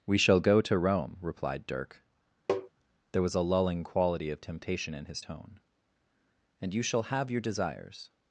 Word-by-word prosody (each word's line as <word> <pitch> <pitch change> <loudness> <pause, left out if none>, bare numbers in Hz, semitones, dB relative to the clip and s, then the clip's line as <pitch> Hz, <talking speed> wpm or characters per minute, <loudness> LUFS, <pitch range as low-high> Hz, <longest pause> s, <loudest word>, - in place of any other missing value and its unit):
We 100 0 +4
shall 95 -2 +8
go 100 +4 +7
to 105 -3 +2
Rome," 95 +1 +1
replied 85 -2 -5
Dirk; 65 0 -7 1.1
there 95 - +3
was 90 -1 0
a 95 - +2
lulling 90 -1 +2
quality 85 -4 0
of 75 +1 -6
temptation 85 0 -5
in 75 0 -10
his - - -8
tone." - - -11 1.0
And 95 +2 -4
you 120 - +1
shall 115 -1 0
have 135 -1 -1
your 120 -1 0
desires." 100 - -5
90 Hz, 165 wpm, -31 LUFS, 85-105 Hz, 1.1 s, shall